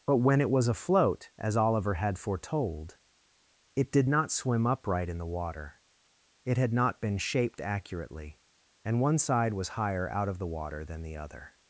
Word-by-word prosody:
But 140 Hz, -1 st, +4 dB
when 135 Hz, +3 st, +5 dB
it 140 Hz, -, +2 dB
was 130 Hz, -2 st, +4 dB
afloat, 180 Hz, -, +2 dB
as 110 Hz, +1 st, -2 dB
Oliver 110 Hz, -2 st, +3 dB
had 95 Hz, +1 st, -2 dB
foretold, 95 Hz, -, -4 dB, 0.8 s
it 135 Hz, -1 st, 0 dB
did 140 Hz, -2 st, +4 dB
not 150 Hz, +1 st, +3 dB
swim 120 Hz, -2 st, +1 dB
upright 95 Hz, -8 st, 0 dB
in 85 Hz, -, -6 dB
the 85 Hz, -, -7 dB
water. 85 Hz, -3 st, -7 dB, 0.6 s
It 125 Hz, 0 st, 0 dB
had 125 Hz, -3 st, +2 dB
not 120 Hz, 0 st, +1 dB
been 105 Hz, -3 st, -1 dB
shaped 120 Hz, -, 0 dB
accurately, 85 Hz, -6 st, -7 dB, 0.4 s
and 115 Hz, +3 st, 0 dB
one 150 Hz, +4 st, +4 dB
side 120 Hz, -7 st, +2 dB
was 95 Hz, -2 st, -4 dB
higher 95 Hz, -4 st, -2 dB
out 100 Hz, 0 st, -1 dB
of 95 Hz, -2 st, -4 dB
the 95 Hz, -, -6 dB
water 75 Hz, -2 st, -7 dB
than 80 Hz, -1 st, -10 dB
the 80 Hz, -1 st, -10 dB
other. 75 Hz, -1 st, -13 dB
105 Hz, 180 wpm, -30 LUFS, 85-125 Hz, 0.8 s, when